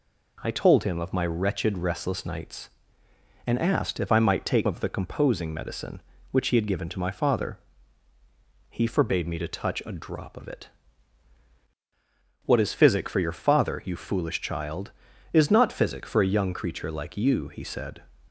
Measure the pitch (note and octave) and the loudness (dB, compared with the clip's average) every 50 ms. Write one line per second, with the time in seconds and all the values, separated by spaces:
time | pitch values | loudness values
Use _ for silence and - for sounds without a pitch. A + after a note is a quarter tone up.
0 | _ _ _ _ _ _ _ - - A#2 A2+ - - F#3 D#3 A#2 - G2 F2 E2+ | _ _ _ _ _ _ _ -6 -4 -4 -4 4 6 6 6 6 4 0 -2 -2
1 | E2+ - - F#2 F2 E2+ E2 E2+ F#2+ G2 - - - A2 G2+ F#2 E2+ F2 F2 - | -2 -2 0 0 0 0 0 0 0 0 0 0 -2 0 0 0 -2 -2 -2 -2
2 | - - F#2 - - E2+ E2 E2+ E2 - - - - - _ _ _ _ _ _ | -4 -4 -4 -4 -6 -6 -6 -6 -8 -10 -14 -16 -16 -18 _ _ _ _ _ _
3 | _ _ _ _ _ _ _ _ - - A#2+ - - F#3 F3+ G2 F#2+ - - - | _ _ _ _ _ _ _ _ -2 -2 0 0 2 0 0 0 -2 -4 -2 -4
4 | G2 - A2 A2+ A2+ G#2 F#2+ - - - C3+ A#2 - G#2+ F2 - - G2 - G2 | 0 4 4 4 6 4 4 2 0 0 0 2 2 0 -2 -2 -4 -4 -2 -4
5 | F#2 - - - D3 C#3 A2 E2 E2+ D#2+ D#2 - - - - - - G1+ - F2+ | -4 -4 0 0 2 2 2 0 -2 -6 -6 -6 -6 -8 -8 -8 -8 -10 -10 -12
6 | _ - - - - - - C3 - - B2 A#2 G#2+ G#2 F#2+ D#2 F#2 E2 - F#2 | _ -20 -20 -20 -16 -2 -2 0 0 4 2 2 4 2 -2 -2 -2 -6 -4 -2
7 | F2+ F#2 F#2+ - D3+ C#3+ C3 F#2+ - - G2 - _ _ _ _ - _ _ _ | -2 -2 -2 0 0 0 2 0 -2 -6 -8 -12 _ _ _ _ -20 _ _ _
8 | _ _ _ _ _ _ _ _ _ _ _ _ _ _ - - A#2 A2+ - - | _ _ _ _ _ _ _ _ _ _ _ _ _ _ -4 -2 -2 0 2 0
9 | C3+ G#2 G2 F2+ E2 E2+ E2 D#2+ E2+ E2 - - - G2 F2+ - - - G2+ E2 | 2 2 2 0 0 -2 -4 -4 -4 -6 -6 -4 -4 -4 -4 -4 -8 -8 -10 -10
10 | - - F2 E2+ F2 - - - - - - - - - _ _ _ _ _ _ | -8 -10 -10 -10 -10 -12 -14 -14 -12 -12 -12 -14 -16 -20 _ _ _ _ _ _
11 | _ _ _ _ _ _ _ _ _ _ _ _ _ _ _ _ _ _ _ _ | _ _ _ _ _ _ _ _ _ _ _ _ _ _ _ _ _ _ _ _
12 | _ _ _ _ _ _ _ _ _ - B2+ A2+ G#2+ - - - D#3 C3+ G2+ F#2+ | _ _ _ _ _ _ _ _ _ 2 4 4 4 0 4 6 6 6 6 4
13 | - - - G2 E2+ E2 E2 - - - D3 D3 A2 E2+ C#2+ - - F#2+ F2 - | -4 -2 -2 0 0 0 -4 0 2 2 4 4 2 0 -2 -6 -6 -6 -6 -6
14 | - - G#2 F#2 E2+ D#2+ - - - - D#2+ D2+ D2+ D2 D2+ F2+ G2+ - _ _ | -4 -2 -2 -2 -2 -2 -4 -6 -6 -6 -6 -4 -4 -4 -6 -6 -8 -10 _ _
15 | - - - - - - - D#3+ D3 D3 G3+ A3 B3 - - - A2+ E2 C2+ C2 | -20 -20 -20 -20 -14 2 4 4 4 6 6 4 4 4 2 -2 -2 -2 -2 -10
16 | - - - A2+ G2 F#2+ G2 G#2 G2 F#2+ F2+ - - F2 D#2+ - - E2+ D#2 D2+ | -12 -2 2 2 2 4 2 2 0 0 -2 -4 -4 -6 -6 -6 -8 -6 -6 -6
17 | D2+ D2+ - G2+ G#2+ C#3 C3 F2 C#2 C#2+ - - - - - - - C#2 - - | -8 -6 -6 0 0 2 2 0 -2 -6 -10 -10 -10 -8 -8 -8 -8 -8 -10 -12
18 | - - - - - - | -20 -20 -20 -20 -20 -20